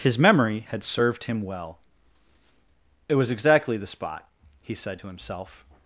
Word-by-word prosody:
His 130 -3 +2
memory 125 - +5
had 110 -3 -7
served 120 0 0
him 115 -3 -4
well. 90 -4 -10 1.3
It - - 0
was 135 -3 +3
exactly 130 +1 +4
the 100 - -9
spot, 90 - -9 0.4
he - - -8
said - - -7
to 100 - -15
himself. 90 -2 -11
115 Hz, 155 wpm, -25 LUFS, 100-130 Hz, 1.3 s, memory